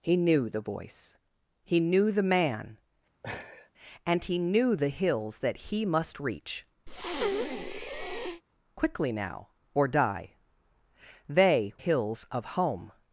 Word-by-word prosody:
He 175 +2 +3
knew 160 -9 +4
the 110 0 -4
voice, 105 -1 -3 0.5
he 170 - +3
knew 185 +6 +4
the 205 -1 +2
man, 145 - +1 1.2
and 170 0 +2
he 180 -2 0
knew 215 +7 +3
the 145 -5 +1
hills 110 - -1
that - - -4
he 215 +1 0
must 160 -2 +1
reach, - - -5 2.1
quickly 175 - -1
now, 100 -4 -7 0.3
or 145 -1 +5
die. 125 - 0 0.9
They 145 - +5
hills 115 - +1
of - - -6
home. - - -1
165 Hz, 115 wpm, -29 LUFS, 110-185 Hz, 2.1 s, or